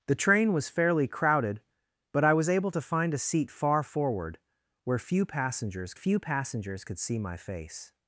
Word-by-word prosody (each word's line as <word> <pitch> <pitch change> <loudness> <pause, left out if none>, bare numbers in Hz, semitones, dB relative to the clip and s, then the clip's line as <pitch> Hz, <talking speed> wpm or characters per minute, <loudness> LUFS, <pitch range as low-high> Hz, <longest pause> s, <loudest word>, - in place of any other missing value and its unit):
The 140 - +3
train 205 +7 +5
was 155 -7 -1
fairly 170 -5 +2
crowded 120 -8 +1 0.5
but 145 +1 +2
I 155 0 +8
was 160 +2 +2
able 190 +1 +2
to 165 -2 -2
find 165 +2 -1
a 140 - -2
seat 155 +1 0
far 150 0 +1
forward 110 - -3 0.4
where 125 0 0
few 185 +10 0
passengers 115 - -4
few 205 +2 0
passengers 120 - -5
could 100 -5 -10
see 120 +7 -2
my 95 -6 -6
face. 85 -4 -11
140 Hz, 180 wpm, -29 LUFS, 105-165 Hz, 0.5 s, I